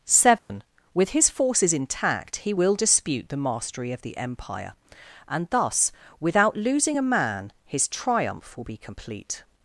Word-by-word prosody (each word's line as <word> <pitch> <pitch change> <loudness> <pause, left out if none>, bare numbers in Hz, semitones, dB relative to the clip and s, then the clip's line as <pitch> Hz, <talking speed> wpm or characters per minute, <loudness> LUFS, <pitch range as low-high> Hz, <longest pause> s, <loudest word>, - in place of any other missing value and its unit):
Seven, 155 - +5 0.3
With 185 +1 +2
his 310 +2 +6
forces 250 - +2
intact 135 -4 -3
he 205 0 -5
will 185 +1 +2
dispute 185 - +2
the 140 - -8
mastery 125 -1 -5
of 125 - -9
the - - -13
Empire, 125 -1 -10 0.5
and 165 +3 -5
thus, 250 - +2 0.3
without 205 +6 +3
losing 285 +7 0
a 270 -2 -1
man, 105 - -2
his 140 -2 0
triumph 235 -4 -4
will 120 - -13
be 110 - -12
complete. 105 0 -12
175 Hz, 150 wpm, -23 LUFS, -, 0.5 s, his